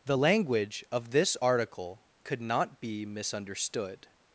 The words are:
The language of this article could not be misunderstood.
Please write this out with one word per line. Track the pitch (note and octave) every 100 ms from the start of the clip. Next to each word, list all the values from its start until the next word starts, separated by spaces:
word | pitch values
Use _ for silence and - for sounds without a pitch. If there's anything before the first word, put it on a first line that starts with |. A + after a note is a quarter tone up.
The | -
language | C3+ D3 A3 E3 A2+ G#2 - -
of | A#2+ A#2
this | C#3 F#3+ -
article | B2+ B2 A2+ - F2+ G2 _ _
could | - B2+
not | A2+ A#2+ D3+ -
be | A#2 G#2+ G#2
misunderstood. | G#2 G#2+ G#2+ G2+ G2 - B2 F#2+ G#2 - _ _